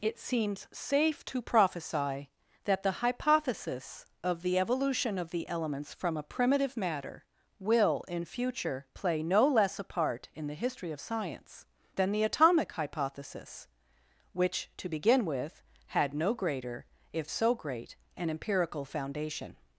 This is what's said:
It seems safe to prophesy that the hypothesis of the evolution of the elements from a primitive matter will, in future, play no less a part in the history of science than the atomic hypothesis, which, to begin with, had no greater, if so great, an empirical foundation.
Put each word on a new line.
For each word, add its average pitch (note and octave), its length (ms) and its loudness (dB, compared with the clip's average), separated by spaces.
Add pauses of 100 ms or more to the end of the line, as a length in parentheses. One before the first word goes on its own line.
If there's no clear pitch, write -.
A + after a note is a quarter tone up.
It G#3+ 160 -2
seems G#3 540 0
safe D4+ 540 0
to B3 180 -4
prophesy D3 880 2 (320)
that F#3+ 200 2
the F#3+ 200 0
hypothesis B3 1000 0 (180)
of F3 180 0
the F3+ 160 2
evolution A#3 600 0
of E3+ 120 -4
the E3+ 160 -4
elements D3+ 460 -4
from E3 240 -2
a D3+ 60 -2
primitive C4 560 0
matter D#3+ 480 -6 (320)
will, G3 500 2
in E3+ 160 -2
future, F3+ 680 -4
play E3 280 0
no F#3+ 240 4
less A3+ 320 2
a G3+ 60 -6
part C#3 500 -2
in D3+ 120 -6
the D3 80 -4
history F#3 380 -4
of C#3+ 100 -8
science - 640 -8 (300)
than F#3+ 160 2
the G#3+ 120 2
atomic D#4 480 4
hypothesis, - 960 -6 (640)
which, - 460 0
to F#3 100 -8
begin G3 380 4
with, C#3+ 360 -4 (260)
had C#3+ 260 0
no D#3+ 180 2
greater, C3 540 -2 (260)
if D#3 160 -4
so A#3 260 2
great, C3 420 -6 (200)
an E3+ 140 -2
empirical E3 560 -2
foundation. C#3 720 -6 (220)